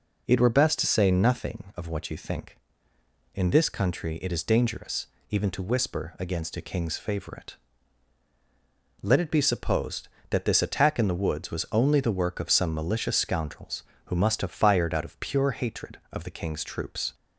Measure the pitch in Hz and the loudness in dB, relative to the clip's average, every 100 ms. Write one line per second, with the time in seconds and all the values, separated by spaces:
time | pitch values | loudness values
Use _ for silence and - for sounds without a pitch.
0 | _ _ - 120 120 120 156 - - - | _ _ 2 4 6 6 4 2 0 4
1 | 98 92 113 127 - - - - 82 80 | 4 6 4 2 -4 -8 -10 -8 -4 -6
2 | - 76 - 76 - - _ _ _ _ | -4 -8 -4 -6 -6 -20 _ _ _ _
3 | _ _ _ - 92 139 - - 95 - | _ _ _ -2 4 4 2 0 -2 0
4 | 80 80 92 87 - 113 120 - - - | -4 -4 -4 -4 2 2 2 -2 -8 -8
5 | - _ _ 104 101 95 92 123 - 82 | -8 _ _ -2 -2 -2 -2 -2 -2 -4
6 | 82 - 90 85 80 - - 90 82 - | -6 -8 -4 -2 -4 -8 -4 -4 -2 -4
7 | - 101 - - - - _ _ _ _ | -4 -4 -6 -14 -16 -20 _ _ _ _
8 | _ _ _ _ _ _ _ _ _ _ | _ _ _ _ _ _ _ _ _ _
9 | 98 139 170 156 - 107 - 92 65 - | 4 4 4 2 2 -2 0 0 0 -10
10 | - _ _ 95 104 92 87 - 147 - | -14 _ _ 0 2 0 0 2 2 4
11 | 104 90 98 76 - 82 - 107 139 147 | 0 2 0 -2 -4 -8 -2 2 4 2
12 | 127 92 90 - 85 - 87 78 80 110 | 2 0 -2 -2 -2 0 0 -2 -2 -2
13 | - - - 85 78 - - - - _ | -2 -4 -2 -2 -2 -8 -12 -12 -14 _
14 | - 87 95 - 95 - 107 95 85 80 | -4 0 0 0 -6 2 4 4 2 -2
15 | 80 _ - 139 139 - 120 - - - | -4 _ -2 0 0 -2 -6 -6 -14 -16
16 | _ - 82 - 82 78 - - - - | _ -8 -8 -6 -6 -4 -6 -6 -8 -6
17 | - - _ | -8 -10 _